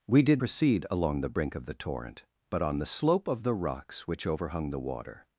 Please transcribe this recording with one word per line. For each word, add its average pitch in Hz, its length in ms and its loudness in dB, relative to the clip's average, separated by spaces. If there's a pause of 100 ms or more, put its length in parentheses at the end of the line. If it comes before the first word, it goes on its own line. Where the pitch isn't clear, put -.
We 131 140 8
did 139 200 6
proceed 127 540 2
along 80 300 2
the 67 80 -2
brink 73 260 -2
of 64 120 -8
the 71 80 -8
torrent, 60 500 -8 (260)
but 87 120 0
on 73 160 0
the 73 80 -2
slope 165 420 0
of 120 160 -4
the 120 100 2
rocks 73 520 -6
which 85 200 -6
overhung 80 440 -2
the 69 100 -4
water. 60 460 -8 (120)